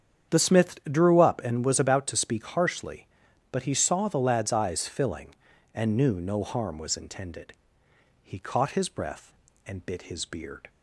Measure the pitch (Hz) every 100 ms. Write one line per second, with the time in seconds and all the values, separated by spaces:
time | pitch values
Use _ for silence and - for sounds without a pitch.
0 | _ _ _ 165 - 180 175 - - 143
1 | 175 170 156 - 120 120 127 131 135 135
2 | 139 117 - 113 - - 175 - 80 71
3 | _ _ _ _ _ 131 147 135 - 180
4 | 208 147 127 117 107 110 101 82 - -
5 | 131 76 71 - _ _ _ 107 113 107
6 | 139 90 87 104 95 127 104 78 78 82
7 | 78 - 92 82 - - _ _ _ _
8 | _ _ _ 101 - - 139 - 185 -
9 | 76 - - _ _ _ - 98 92 90
10 | - 87 - 85 73 71 - _